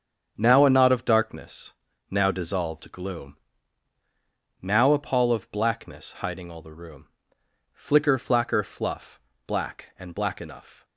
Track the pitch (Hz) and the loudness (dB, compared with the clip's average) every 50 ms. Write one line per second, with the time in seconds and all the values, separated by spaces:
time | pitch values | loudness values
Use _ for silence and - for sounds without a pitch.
0 | _ _ _ _ _ _ _ - 107 117 127 139 143 139 131 131 131 127 127 117 | _ _ _ _ _ _ _ 0 4 6 6 8 8 6 6 6 6 4 4 2
1 | - - 113 110 110 - - 78 - - - - - - _ _ _ _ _ _ | 2 2 2 2 2 0 -10 -14 -12 -12 -14 -14 -14 -16 _ _ _ _ _ _
2 | _ _ 98 101 98 98 90 92 87 82 98 92 87 82 80 - - - - - | _ _ -2 0 2 2 0 0 -4 -2 -2 -2 -2 -4 -6 -8 -12 -16 -12 -8
3 | 90 95 92 80 71 69 69 _ _ _ _ _ _ _ _ _ _ _ _ _ | -6 -6 -6 -8 -10 -14 -18 _ _ _ _ _ _ _ _ _ _ _ _ _
4 | _ _ _ _ _ _ _ _ _ _ _ _ - 92 101 110 123 139 151 139 | _ _ _ _ _ _ _ _ _ _ _ _ -6 0 2 4 4 4 2 2
5 | - - 135 127 123 120 120 107 - _ - 104 110 117 110 - - - 73 73 | 0 -2 0 2 2 2 0 -2 -2 _ -4 -2 -2 -2 -2 -4 -10 -14 -14 -12
6 | - - - - - 92 87 87 87 87 85 82 80 80 78 80 85 82 76 67 | -12 -12 -10 -6 -6 -6 -6 -6 -10 -10 -12 -12 -12 -14 -14 -12 -14 -14 -14 -16
7 | 67 _ _ _ _ _ _ _ _ _ _ _ _ _ _ _ - - 143 147 | -18 _ _ _ _ _ _ _ _ _ _ _ _ _ _ _ -2 2 2 4
8 | 147 147 135 127 - - 127 117 101 - - 107 101 - - - 110 92 - - | 4 4 0 0 2 2 2 2 2 2 0 -2 -2 -2 -6 -4 -4 -4 -4 -6
9 | - - - _ _ _ _ _ _ - 104 95 82 - - - - - _ - | -12 -20 -20 _ _ _ _ _ _ -4 -2 -2 -2 -4 -10 -16 -20 -20 _ -14
10 | 92 87 85 - 104 98 90 - 87 78 69 64 - - - - _ _ _ | -12 -10 -4 -4 -4 -4 -4 -6 -12 -12 -12 -16 -20 -20 -20 -20 _ _ _